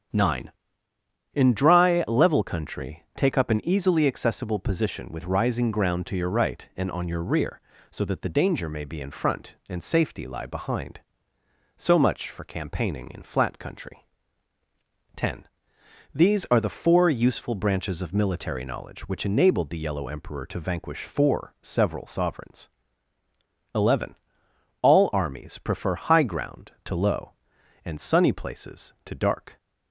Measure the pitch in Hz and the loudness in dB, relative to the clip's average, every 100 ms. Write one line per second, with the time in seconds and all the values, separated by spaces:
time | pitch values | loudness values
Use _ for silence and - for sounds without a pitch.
0 | _ 104 95 65 - _ _ _ _ _ | _ 2 2 0 -8 _ _ _ _ _
1 | _ _ _ 147 131 107 147 175 180 175 | _ _ _ 4 4 6 6 6 6 2
2 | - 117 170 147 - 82 78 - 65 78 | 2 4 4 4 0 -4 -4 -8 -8 -10
3 | _ - 139 139 123 107 - 196 180 165 | _ 0 2 2 2 0 2 2 2 4
4 | 147 - 120 - 107 107 - 90 107 - | 2 2 -2 -2 -4 -2 -2 0 -2 -2
5 | 62 80 85 95 120 117 120 104 95 87 | -8 -8 0 2 2 2 0 2 2 0
6 | 90 95 87 107 90 - - - 92 87 | -2 -2 0 0 0 -2 -12 -6 -4 -2
7 | 87 85 87 156 104 - _ - _ - | -2 -2 0 0 -2 -6 _ -20 _ -6
8 | 95 92 90 85 190 156 82 76 73 76 | -4 -2 0 2 2 0 -2 -6 -6 -6
9 | 69 - 147 - - _ - 90 - 160 | -8 -2 -2 -2 -10 _ -8 -6 0 0
10 | 156 - 64 62 64 78 - 113 69 - | 0 -4 -10 -8 -8 -8 -6 -6 -6 -14
11 | _ _ _ _ _ _ _ _ - 175 | _ _ _ _ _ _ _ _ 2 4
12 | 120 - - - - 85 73 - 110 69 | 4 2 -8 -12 -10 -8 -6 -2 -2 -4
13 | 62 - - 135 113 - - - - - | -10 -14 -4 0 0 -2 -12 -12 -16 -18
14 | _ _ _ _ _ _ _ _ _ _ | _ _ _ _ _ _ _ _ _ _
15 | _ - 98 - - _ _ _ _ - | _ -4 -4 -4 -14 _ _ _ _ -20
16 | _ 131 185 208 - 120 101 - 170 175 | _ 2 4 4 4 2 2 0 4 6
17 | 175 123 120 - - 104 104 95 95 87 | 4 4 2 0 -6 -2 0 0 -2 -4
18 | 85 101 101 87 - 67 65 55 50 - | -2 0 2 0 -4 -6 -6 -8 -10 -14
19 | - 92 101 104 185 117 78 82 76 73 | -8 -4 0 4 4 2 -4 -4 -4 -4
20 | 65 76 - 73 65 87 82 87 - 69 | -6 -8 -8 -8 -8 -6 -4 -4 -6 -12
21 | - - 143 104 - _ - - 101 78 | -6 0 2 2 -4 _ -4 0 0 0
22 | - - 90 - - - - _ _ _ | -8 -4 -2 -4 -16 -20 -20 _ _ _
23 | _ _ _ _ _ _ _ 110 104 127 | _ _ _ _ _ _ _ 0 2 2
24 | - - _ _ _ _ _ _ 131 170 | -2 -12 _ _ _ _ _ _ 4 6
25 | 202 98 80 64 67 - - 98 98 87 | 4 2 -2 -4 -12 -10 -4 -2 -2 -4
26 | - 160 123 85 50 50 - _ - 87 | 2 2 4 -2 -6 -12 -20 _ -4 0
27 | 101 65 - _ _ _ _ _ 87 78 | 0 0 -6 _ _ _ _ _ -10 -6
28 | - 170 170 - 69 - - - - _ | 2 4 4 2 -6 -8 -10 -10 -12 _
29 | - 69 101 - - - _ _ _ | -14 -2 0 0 -8 -20 _ _ _